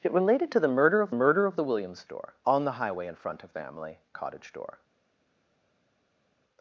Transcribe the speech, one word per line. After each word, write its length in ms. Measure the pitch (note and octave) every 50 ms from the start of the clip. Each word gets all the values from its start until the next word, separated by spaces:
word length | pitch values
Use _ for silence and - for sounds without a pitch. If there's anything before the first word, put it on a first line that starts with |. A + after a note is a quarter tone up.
| -
It 80 | E3+
related 400 | D#3 F3+ F#3 G3 A#3+ C4+ F4 D4+
to 80 | - A3+
the 80 | D#3
murder 340 | C#3 B2+ C3 C#3+ D#3+ F#3+ G#3+
of 100 | G#3 F#3
murder 360 | A#2+ A#2+ B2+ C#3+ D#3 F#3+ G3+
of 100 | G3 F3+
the 80 | E3+ D#3
Williams 400 | C3+ A#2+ G#2 G2 F2+ F2+ - - -
door 260 | C#2 - - - _ _ _
on 200 | B2 C3+ C#3+ C#3+
the 80 | C#3+
Highway 340 | B2 A#2+ A#2+ G#2 F#2 F2+ F2
in 80 | F2 E2
front 300 | - - F#2+ D#2+ D2+ -
of 80 | F2+
family 480 | _ D#2+ D2+ C2 C#2+ D#2+ D#2 D#2 E2 _ _ _
cottage 420 | _ - - C2 - - - - -
door. 260 | D2 - - - _ _ _ _ _ _ _ _ _ _ _ _ _ _ _ _ _ _ _ _ _ _ _ _ _ _ _ _ _ _ _ _ _ _ _ _ _